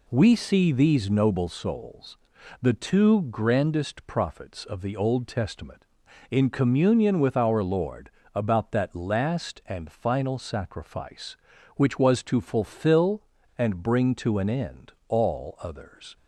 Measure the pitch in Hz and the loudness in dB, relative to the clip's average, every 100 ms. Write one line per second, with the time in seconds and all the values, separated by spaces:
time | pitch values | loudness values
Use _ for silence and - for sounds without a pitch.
0 | _ 120 214 233 - 196 180 127 156 143 | _ 4 4 4 2 2 2 4 4 4
1 | 98 104 107 92 87 - 101 78 60 - | 2 2 2 2 -4 -6 -6 -6 -12 -18
2 | - - _ _ - - 123 113 - 190 | -20 -20 _ _ -20 -2 0 0 0 4
3 | 214 220 143 110 110 127 151 156 143 - | 6 4 0 -2 0 2 2 -2 -4 -12
4 | - - 87 - 69 - - 98 98 98 | -6 -4 -4 -6 -18 -16 -12 -8 -8 -2
5 | 107 127 120 - 110 - 73 - _ _ | 0 0 -2 -6 -6 -8 -16 -18 _ _
6 | _ - - 127 135 - 123 131 185 226 | _ -20 -4 0 0 2 2 4 4 4
7 | 208 185 135 131 113 110 92 95 76 60 | 2 2 0 2 2 0 0 -2 -4 -8
8 | - _ _ 104 104 113 - 107 92 87 | -20 _ _ -6 0 -2 0 -4 -4 -6
9 | 90 107 147 170 - - - 92 80 - | -4 -2 -2 -4 -8 -16 -10 -10 -10 -6
10 | 117 135 131 131 - 110 90 - - 90 | -2 -2 -2 -6 -6 -8 -6 -12 -12 -12
11 | - - - - _ - - - 139 - | -12 -16 -18 -18 _ -20 -18 0 0 4
12 | 131 127 - 123 - 117 101 - 156 160 | 2 2 0 -2 0 -4 -4 -2 2 4
13 | 180 214 _ _ _ - 117 90 101 120 | 2 -4 _ _ _ -4 -2 -2 0 2
14 | 127 123 120 104 98 131 87 65 - _ | 2 0 0 0 0 -2 -6 -10 -20 _
15 | _ 113 104 69 67 - 87 73 - - | _ 0 0 -2 -10 -12 -12 -12 -18 -20
16 | - - | -20 -20